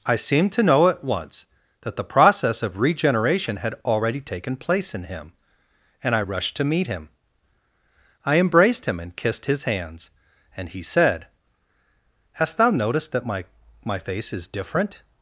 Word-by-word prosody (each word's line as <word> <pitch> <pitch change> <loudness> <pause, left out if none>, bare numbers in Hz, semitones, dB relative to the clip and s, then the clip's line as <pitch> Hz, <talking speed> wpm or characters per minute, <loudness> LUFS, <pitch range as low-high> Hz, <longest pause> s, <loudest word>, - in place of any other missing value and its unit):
I 120 - +3
seemed 150 - +2
to 235 +2 +2
know 165 -2 +6
at 185 - 0
once 95 - -5 0.4
that - - -9
the - - -4
process - - +5
of 95 - -5
regeneration 140 - +1
had 115 +1 -5
already 115 +3 0
taken 130 +1 -7
place 180 +5 -2
in 90 - -8
him, 80 -4 -12 0.7
and 120 -2 +1
I 110 - +1
rushed 100 -2 -3
to 145 - 0
meet 165 +6 0
him. 80 -5 -8 1.1
I 145 +4 +4
embraced 185 +6 +5
him 85 - -3
and 85 +1 -13
kissed 115 -1 -3
his 140 +1 -1
hands, 85 -8 -5 0.4
and 95 -3 -9
he 95 -1 -11
said, - - +2 1.1
"Hast 160 +5 -1
thou 230 +2 +6
noticed 155 - -1
that 125 -1 -3
my 95 -6 -5 0.4
my - - -4
face - - -5
is 85 -1 -7
different?" 180 - -4
120 Hz, 165 wpm, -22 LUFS, -, 1.1 s, know